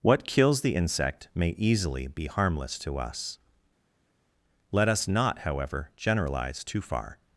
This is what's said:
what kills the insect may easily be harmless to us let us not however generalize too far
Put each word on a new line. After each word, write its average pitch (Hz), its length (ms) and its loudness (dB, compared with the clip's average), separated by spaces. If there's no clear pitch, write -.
what 117 220 6
kills 139 360 4
the 131 120 0
insect 78 640 -2
may 85 140 2
easily 92 480 0
be 76 180 -8
harmless 78 540 -2
to 71 180 -6
us - 400 -8
let 104 160 4
us 110 220 0
not 110 300 2
however 71 580 -4
generalize 69 680 -2
too - 180 -6
far 57 380 -8